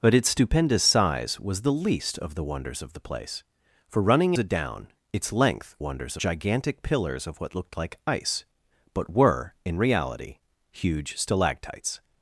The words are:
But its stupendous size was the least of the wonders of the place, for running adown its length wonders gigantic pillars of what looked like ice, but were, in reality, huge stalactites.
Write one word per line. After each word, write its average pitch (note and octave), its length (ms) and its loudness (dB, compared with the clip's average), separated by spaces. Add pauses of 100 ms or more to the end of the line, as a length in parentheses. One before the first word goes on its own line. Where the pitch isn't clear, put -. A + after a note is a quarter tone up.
But A2+ 140 6
its B2+ 140 6
stupendous D3+ 540 4
size D2+ 560 2
was G2 220 -4
the C#3 100 2
least D#3+ 460 -2
of - 160 -8
the E2 100 -6
wonders C2+ 380 -6
of C2+ 120 -14
the - 60 -14
place, - 440 -10 (440)
for - 140 0
running D3 340 4
adown D#2 520 -2 (240)
its - 200 -4
length A2 460 0
wonders C2 380 -6
gigantic G2+ 640 -2
pillars D#2 460 -2
of D#2 120 -10
what - 160 -8
looked - 220 -6
like E2 300 -6
ice, - 380 -4 (480)
but - 180 -4
were, F2 440 4 (100)
in F2 140 -2
reality, F2 580 0 (340)
huge D#2 460 -2
stalactites. - 840 -2 (200)